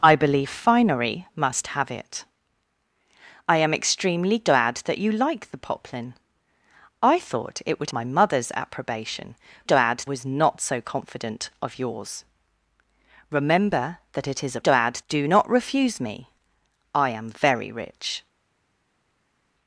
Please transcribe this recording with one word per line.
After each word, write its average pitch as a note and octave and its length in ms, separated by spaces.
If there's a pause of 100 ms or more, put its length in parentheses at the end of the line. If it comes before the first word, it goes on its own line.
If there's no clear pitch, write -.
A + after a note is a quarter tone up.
I D#3 120
believe C#3+ 340
finery F3+ 840
must C3+ 320
have C#3 240
it. - 340 (1200)
I E3+ 100
am D#3 160
extremely F#3 640
glad B2 460
that - 120
you G#3 140
like B3+ 400
the C3+ 100
poplin. - 540 (880)
I D4 160
thought - 480
it - 120
would - 140
my A#2 100
mother's C3+ 500
approbation, - 840 (280)
glad B2 440
was C3 200
not C#3+ 340
so B2 220
confident - 680 (120)
of - 160
yours. A2+ 460 (1040)
Remember D#3+ 680 (160)
that C#3 120
it C3+ 160
is C3+ 140
a A#2 40
glad. B2 380 (120)
Do D3 180
not F3+ 220
refuse B3 500
me. A2+ 300 (680)
I C#3+ 160
am A2 200
very A2 420
rich. - 500 (1400)